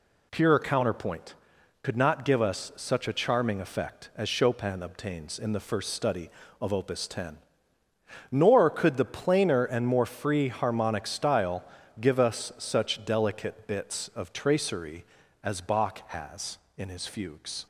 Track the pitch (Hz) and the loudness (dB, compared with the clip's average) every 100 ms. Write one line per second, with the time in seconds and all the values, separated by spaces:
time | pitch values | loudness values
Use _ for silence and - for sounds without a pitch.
0 | _ _ _ - 165 143 - 139 123 104 | _ _ _ 2 6 6 4 2 2 0
1 | 104 80 - - _ _ _ _ - 117 | -4 -6 -10 -20 _ _ _ _ -4 2
2 | 139 156 135 131 107 92 - - - 127 | 2 4 2 4 2 0 -10 -12 -2 -2
3 | - - - 120 120 101 92 - 85 - | -2 -4 0 0 0 -2 -4 -6 -6 -10
4 | - - 107 - 127 117 104 92 87 - | -18 -8 -6 2 2 2 -4 -4 -8 -8
5 | 101 85 76 - 110 104 - 104 - - | -8 -8 -10 -6 -4 -4 -2 -6 -4 -2
6 | 113 90 80 - - _ 110 98 92 85 | -2 -2 -8 -16 -20 _ -2 -2 -4 -8
7 | - - 85 76 _ _ _ _ _ _ | -8 -8 -10 -12 _ _ _ _ _ _
8 | _ - - 131 175 254 160 - 170 131 | _ -20 -4 4 8 8 6 4 2 2
9 | 120 - - 185 190 127 123 120 120 123 | -2 -2 2 4 4 4 2 0 2 2
10 | 113 - 143 147 135 110 123 117 113 107 | 0 -2 0 0 0 0 0 2 0 0
11 | - - 147 127 90 90 - - - - | -4 -2 2 2 0 -4 -10 -20 -20 0
12 | 120 127 120 - - - - 120 110 - | 2 6 4 2 -10 -10 -2 0 0 -4
13 | 107 110 107 - 101 - - 101 - - | 0 2 2 0 -8 -10 -8 -8 -6 -10
14 | - 117 92 - 143 151 - 98 80 85 | -10 -10 -10 -2 2 2 0 -6 -8 -14
15 | - _ _ _ 101 95 90 107 101 - | -18 _ _ _ -6 -6 0 0 0 -4
16 | - 85 73 82 - - _ - 95 90 | -12 -12 -12 -12 -12 -12 _ -12 -10 -8
17 | - 113 90 73 - - | -10 -8 -8 -10 -12 -10